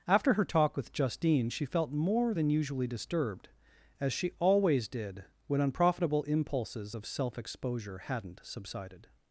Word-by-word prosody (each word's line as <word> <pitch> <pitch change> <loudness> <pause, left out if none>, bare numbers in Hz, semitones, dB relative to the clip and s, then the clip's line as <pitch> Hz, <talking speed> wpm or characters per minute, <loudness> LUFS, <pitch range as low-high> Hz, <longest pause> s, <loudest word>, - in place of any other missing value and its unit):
After 210 +8 +6
her 210 -1 +2
talk 155 -3 +3
with 135 -5 -5
Justine 140 -1 +2
she 145 - -3
felt 160 +1 -1
more 210 +11 +2
than 155 -7 +1
usually 140 -4 0
disturbed, 120 - -3 0.5
as 135 -2 0
she 180 - -1
always 180 - +4
did 100 -6 -7 0.2
when 140 0 +1
unprofitable 165 +1 +3
impulses 135 -8 -2
of 115 -2 -8
self 125 -4 -3
exposure 115 -3 -6
hadn't 95 -5 -7
subsided. 95 -2 -10
140 Hz, 150 wpm, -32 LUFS, 115-165 Hz, 0.5 s, After